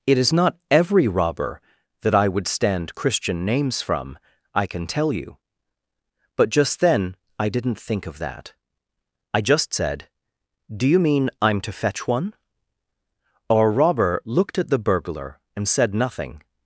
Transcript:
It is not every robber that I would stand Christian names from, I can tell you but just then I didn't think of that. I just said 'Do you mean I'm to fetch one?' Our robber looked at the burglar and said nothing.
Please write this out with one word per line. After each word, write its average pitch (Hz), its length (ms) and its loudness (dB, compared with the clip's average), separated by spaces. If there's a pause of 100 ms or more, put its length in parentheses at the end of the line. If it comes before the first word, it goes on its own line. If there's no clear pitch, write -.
It 135 100 4
is 127 160 2
not 175 240 2 (140)
every 170 360 4
robber 85 540 -2 (400)
that 104 140 2
I 101 120 6
would 92 200 -2
stand 92 480 -2
Christian 90 500 -4
names 127 360 -2
from, 67 360 -4 (360)
I 101 140 -2
can 85 200 -6
tell 151 260 -2
you 76 240 -8 (1000)
but 110 120 4
just 143 300 0
then 107 360 2 (220)
I 107 120 0
didn't 120 280 -2
think 104 300 -6
of 73 100 -12
that. 69 360 -10 (800)
I 107 100 2
just 131 340 0
said 73 320 -4 (680)
'Do 110 120 0
you 160 100 4
mean 147 320 2 (100)
I'm 104 220 2
to - 100 -8
fetch - 360 -4
one?' 143 260 -2 (1120)
Our 110 220 4
robber 113 560 2
looked 147 320 -2
at 185 120 -2
the 135 100 2
burglar 78 600 -4 (160)
and 101 140 -4
said 113 240 0
nothing. 101 480 -4 (240)